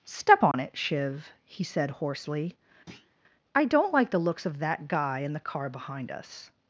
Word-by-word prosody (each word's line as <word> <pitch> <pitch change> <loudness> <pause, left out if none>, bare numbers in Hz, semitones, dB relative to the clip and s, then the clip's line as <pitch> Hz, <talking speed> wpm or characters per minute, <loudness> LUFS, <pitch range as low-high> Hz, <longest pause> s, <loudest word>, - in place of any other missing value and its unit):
"Step 410 -2 +6
on - - +4
it, - - -8
Shiv," 145 -1 -3
he 195 - -9
said 145 -5 -3
hoarsely. 150 +2 -5 1.0
"I 280 +2 +5
don't 300 +8 +3
like 270 -4 +5
the 185 - +1
looks 170 +1 -1
of 155 -6 -5
that 155 0 -3
guy 145 -5 -1
in 145 +2 -5
the 155 - -5
car 140 -2 -6
behind 135 -1 -10
us." - - -13
150 Hz, 180 wpm, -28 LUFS, 140-185 Hz, 1.0 s, Step